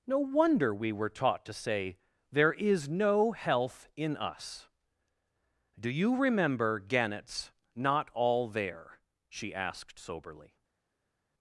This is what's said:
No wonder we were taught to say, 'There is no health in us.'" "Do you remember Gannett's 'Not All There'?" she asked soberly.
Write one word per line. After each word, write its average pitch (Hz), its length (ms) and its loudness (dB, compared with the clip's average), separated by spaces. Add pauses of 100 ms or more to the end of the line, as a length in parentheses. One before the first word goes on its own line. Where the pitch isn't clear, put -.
No 269 120 2
wonder 277 540 4
we 110 180 -2
were 104 180 -2
taught 110 360 0
to 107 80 -10
say, 95 440 -4 (340)
'There 151 220 4
is 185 360 0
no 208 420 2
health 131 640 -2
in 151 220 -4
us.'" - 520 -10 (1080)
"Do 110 100 -4
you 190 280 0
remember 147 640 2
Gannett's 104 720 -2 (240)
'Not 139 380 0
All 120 340 0
There'?" 95 540 -6 (280)
she 101 240 -10
asked 92 440 -6
soberly. 78 600 -14 (840)